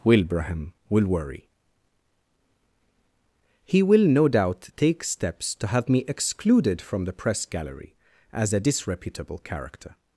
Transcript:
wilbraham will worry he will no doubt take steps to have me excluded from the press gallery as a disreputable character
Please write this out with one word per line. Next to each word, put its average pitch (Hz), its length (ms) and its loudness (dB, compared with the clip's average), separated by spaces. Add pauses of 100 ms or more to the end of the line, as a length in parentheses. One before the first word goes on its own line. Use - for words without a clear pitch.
wilbraham 85 680 2 (160)
will 107 160 4
worry 78 420 -4 (2250)
he 190 180 2
will 208 240 6
no 147 220 4
doubt 101 480 0
take 160 280 0
steps - 500 -6
to - 140 -8
have 123 200 -2
me 127 200 2
excluded 147 760 0
from 95 220 -4
the 90 80 -6
press - 340 -6
gallery 73 480 -10 (380)
as 107 200 -2
a 104 80 2
disreputable 92 840 -4
character - 580 -12 (180)